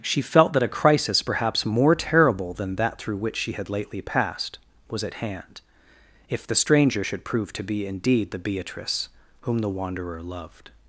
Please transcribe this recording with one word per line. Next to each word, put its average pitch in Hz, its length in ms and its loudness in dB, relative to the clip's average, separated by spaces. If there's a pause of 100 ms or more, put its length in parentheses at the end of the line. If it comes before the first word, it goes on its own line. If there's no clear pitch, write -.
She - 200 -2
felt 160 320 4
that 131 100 4
a 117 40 2
crisis - 540 2
perhaps - 440 -2
more 123 300 4
terrible 104 580 2
than 95 220 -4
that 110 220 0
through 104 200 -4
which 110 200 -4
she - 160 -4
had 90 160 -8
lately 101 320 -4
passed - 560 -2 (320)
was 110 140 -6
at 101 120 -8
hand, - 460 -10 (680)
if - 180 -4
the 113 80 -2
stranger 139 480 4
should 95 220 -4
prove 110 300 -2
to 101 100 -8
be 104 220 -4
indeed 98 460 0
the 98 80 -6
Beatrice 95 680 -6 (320)
whom 117 180 0
the 104 100 0
Wanderer 90 520 -4
loved. 87 500 -12 (160)